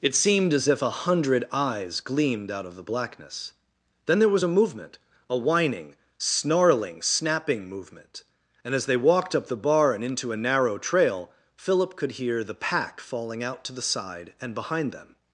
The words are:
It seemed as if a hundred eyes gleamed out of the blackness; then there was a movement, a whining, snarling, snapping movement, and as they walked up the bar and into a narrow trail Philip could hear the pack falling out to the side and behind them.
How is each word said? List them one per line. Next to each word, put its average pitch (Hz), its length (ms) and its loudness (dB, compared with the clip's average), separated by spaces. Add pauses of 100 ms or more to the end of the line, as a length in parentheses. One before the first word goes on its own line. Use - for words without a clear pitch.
It 135 140 0
seemed 196 360 4
as 139 160 2
if 143 140 4
a 123 220 -2
hundred 139 480 2
eyes 113 480 -2
gleamed 127 540 -2
out 98 140 -6
of 90 120 -14
the 92 60 -14
blackness; 110 680 -8 (540)
then 175 140 4
there 214 120 6
was 185 140 4
a 175 120 0
movement, 151 440 2 (280)
a 123 80 0
whining, 127 600 0 (240)
snarling, 143 840 2
snapping 156 640 -2
movement, - 560 -14 (400)
and 131 120 -2
as 127 100 -2
they 127 120 2
walked 160 360 4
up 143 140 0
the 123 100 -2
bar 143 360 4
and 104 100 -4
into 123 280 -6
a 110 60 -4
narrow 123 400 0
trail 104 540 0 (240)
Philip 185 400 0
could 139 160 -4
hear 117 320 -2
the 104 100 -8
pack - 480 -4
falling 117 460 -8
out 127 180 -8
to 131 100 -10
the 127 140 -8
side 92 540 -8
and 120 120 -10
behind 139 380 -4
them. - 240 -18 (180)